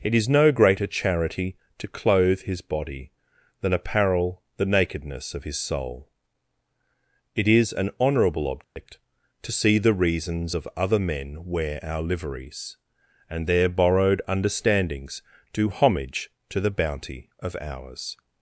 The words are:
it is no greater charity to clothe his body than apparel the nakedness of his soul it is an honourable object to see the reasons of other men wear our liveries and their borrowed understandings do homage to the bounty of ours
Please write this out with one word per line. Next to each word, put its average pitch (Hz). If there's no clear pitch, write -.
it 110
is 110
no 147
greater 101
charity 92
to -
clothe 95
his 92
body 71
than 95
apparel 90
the 98
nakedness 78
of 69
his 76
soul 65
it 104
is 113
an 95
honourable 101
object -
to -
see 107
the 107
reasons 85
of 78
other 98
men 76
wear 80
our 80
liveries 78
and 82
their 90
borrowed 92
understandings 95
do 107
homage 90
to 98
the 98
bounty 71
of 90
ours 65